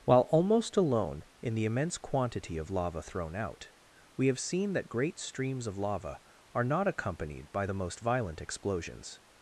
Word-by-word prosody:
While 125 0 +10
almost 215 +8 +5
alone 110 - +3 0.2
in 120 -3 -2
the 110 0 +1
immense 135 +10 +1
quantity 115 - -2
of 80 +2 -6
lava 90 -4 -2
thrown 85 -5 -6
out, - - -6 0.4
we 130 +1 +4
have 130 -1 +3
seen 190 +3 0
that 180 - -1
great 140 +9 -1
streams 130 -2 -3
of 100 -2 -5
lava 100 -2 -3 0.3
are 120 - +3
not 155 +10 +3
accompanied 80 - -4
by 100 0 0
the 100 0 -2
most 90 -2 -4
violent 115 -8 0
explosions. 90 -4 -5
115 Hz, 170 wpm, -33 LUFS, 90-135 Hz, 0.4 s, While